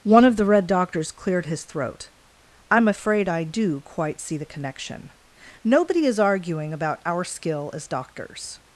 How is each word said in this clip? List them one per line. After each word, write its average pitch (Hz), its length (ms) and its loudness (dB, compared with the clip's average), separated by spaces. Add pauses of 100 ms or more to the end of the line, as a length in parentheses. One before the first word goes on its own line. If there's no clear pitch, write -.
One 226 220 8
of 247 100 6
the 208 100 2
Red 202 200 4
Doctors 180 460 0
cleared 180 340 -2
his 156 180 -6
throat. - 460 -8 (640)
"I'm 226 160 6
afraid 208 420 0
I 165 140 -2
do 160 380 -2
quite - 380 -6
see - 160 -8
the 147 120 -8
connection. 135 640 -12 (520)
Nobody 320 440 2
is 220 120 0
arguing 170 540 0
about 156 320 -4
our 175 180 -2
skill 151 480 -6
as 151 160 -12
doctors." - 720 -12 (140)